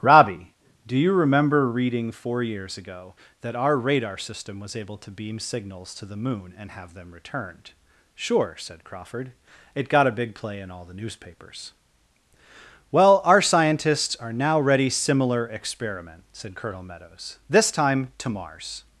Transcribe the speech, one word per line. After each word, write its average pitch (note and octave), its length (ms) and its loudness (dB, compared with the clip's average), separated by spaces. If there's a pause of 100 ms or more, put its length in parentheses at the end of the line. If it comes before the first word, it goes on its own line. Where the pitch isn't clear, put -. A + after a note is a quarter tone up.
"Robbie, A2+ 500 6 (360)
do A#2+ 100 -2
you F3 160 4
remember C#3+ 560 4
reading A#2 420 -2
four A#2+ 300 -6
years G2+ 340 -6
ago F#2 380 -16 (300)
that A#2+ 120 -8
our C#3 220 2
radar A#2 400 -2
system G#2 420 -12
was G2+ 160 -14
able G#2 220 -10
to G#2 140 -16
beam A2 260 -10
signals G2 580 -10
to - 100 -14
the G2+ 120 -12
moon G#2 400 -6
and G#2 140 -16
have F2+ 240 -16
them F2+ 160 -18
returned?" E2+ 600 -12 (440)
"Sure," B2 420 -2
said - 260 -16
Crawford. A#2 480 -12 (440)
"It C#3+ 140 -4
got C#3+ 180 6
a A2 100 0
big A2+ 160 -4
play G2+ 260 -10
in F#2+ 120 -12
all F2+ 140 -14
the F2 100 -18
newspapers." - 800 -14 (1160)
"Well, F#3+ 320 8
our F#3 200 8
scientists D#3 720 2
are A2+ 180 -10
now D3+ 260 2
ready C3+ 300 4
similar B2 560 0
experiment," F#2+ 840 -10
said F#2+ 240 -14
Colonel F#2 280 -8
Meadows. E2+ 540 -16 (100)
"This F3+ 220 6
time C3+ 480 0
to - 120 -6
Mars." F2 540 -10 (180)